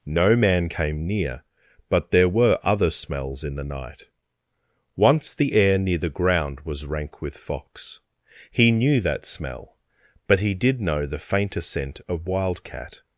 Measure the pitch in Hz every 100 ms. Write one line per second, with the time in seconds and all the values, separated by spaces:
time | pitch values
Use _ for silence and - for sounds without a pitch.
0 | 71 80 92 120 104 90 85 - 76 76
1 | 82 104 76 64 _ _ _ _ _ 90
2 | - 90 90 101 120 95 90 104 87 -
3 | - 71 67 69 73 69 71 69 62 -
4 | - _ _ _ _ _ _ _ _ -
5 | 110 156 - - 147 107 98 98 95 85
6 | 82 73 90 87 73 69 82 73 73 76
7 | 76 - 73 - - 69 - - - -
8 | _ _ _ - - - 117 113 131 139
9 | 87 65 - - 71 62 - _ _ _
10 | _ _ - 95 104 92 123 131 92 76
11 | 73 - - 101 101 90 - 80 69 -
12 | - 87 85 92 95 90 - 64 62 -
13 | _